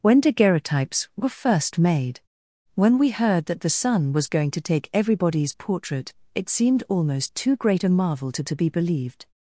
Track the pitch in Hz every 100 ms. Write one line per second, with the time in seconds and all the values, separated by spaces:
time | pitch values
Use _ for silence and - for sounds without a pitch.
0 | 208 262 302 233 202 165 - 143 135 -
1 | - - 254 - 269 180 - - 175 156
2 | 127 127 _ _ _ _ _ - 208 254
3 | 285 214 226 180 156 170 165 - 254 220
4 | 139 147 147 160 147 160 - 156 - 202
5 | 220 208 175 160 143 - - 180 - 135
6 | - - - - 185 - 240 254 - 190
7 | 156 135 - - 262 269 220 185 190 180
8 | 185 139 131 - 143 147 165 170 170 156
9 | 123 _ - _